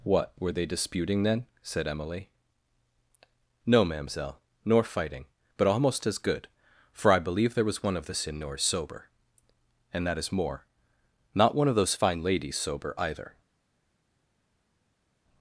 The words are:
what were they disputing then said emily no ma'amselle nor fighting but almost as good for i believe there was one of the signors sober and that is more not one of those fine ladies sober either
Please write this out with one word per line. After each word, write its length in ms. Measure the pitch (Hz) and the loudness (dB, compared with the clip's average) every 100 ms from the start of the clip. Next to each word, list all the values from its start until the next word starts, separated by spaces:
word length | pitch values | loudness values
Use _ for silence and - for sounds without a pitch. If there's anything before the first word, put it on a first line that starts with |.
what 300 | 98 92 - - | 4 2 2 -4
were 120 | 90 | -4
they 140 | 87 | -2
disputing 580 | 82 87 - 92 85 101 | -2 -4 -4 -4 -2 0
then 220 | 104 113 123 _ | 2 0 -4 _
said 260 | - 90 76 | -8 -6 -4
emily 420 | 76 76 90 101 _ _ _ _ _ _ _ _ _ _ _ _ _ | -6 -8 -10 -12 _ _ _ _ _ _ _ _ _ _ _ _ _
no 200 | - 117 | 4 6
ma'amselle 540 | 90 78 69 80 71 - _ _ | 6 0 -6 -8 -8 -10 _ _
nor 180 | 107 113 | 2 2
fighting 420 | 113 - 78 67 67 _ _ - | 2 -4 -6 -8 -16 _ _ 2
but 100 | 98 | 2
almost 400 | 110 139 - 110 | 4 2 0 -4
as 100 | 98 | -2
good 300 | 101 80 - _ _ _ _ | -4 -4 -8 _ _ _ _
for 180 | - 107 | 2 6
i 80 | 92 | 6
believe 340 | 82 92 117 | 4 0 0
there 120 | 120 | 2
was 180 | 107 95 | -2 0
one 120 | 104 | -2
of 100 | 90 | -2
the 80 | 78 | -4
signors 500 | 90 - 76 73 69 | -8 -6 -8 -8 -2
sober 460 | - 92 73 - - _ _ _ _ _ _ _ _ | -2 0 -4 -12 -18 _ _ _ _ _ _ _ _
and 120 | 87 87 | -4 -2
that 100 | 80 | -2
is 140 | - | -4
more 340 | 95 78 69 _ _ _ _ _ _ _ | -2 -4 -6 _ _ _ _ _ _ _
not 200 | 95 113 | 4 4
one 140 | 147 143 | 4 4
of 80 | 110 | 4
those 180 | 92 | 2
fine 280 | - 98 85 | 2 0 2
ladies 360 | 87 92 - - | 0 0 -2 -6
sober 360 | - 73 76 - | -6 -6 -6 -4
either 380 | 85 76 - _ _ _ _ _ _ _ _ _ _ _ _ _ _ _ _ _ _ _ _ _ | -4 -6 -12 _ _ _ _ _ _ _ _ _ _ _ _ _ _ _ _ _ _ _ _ _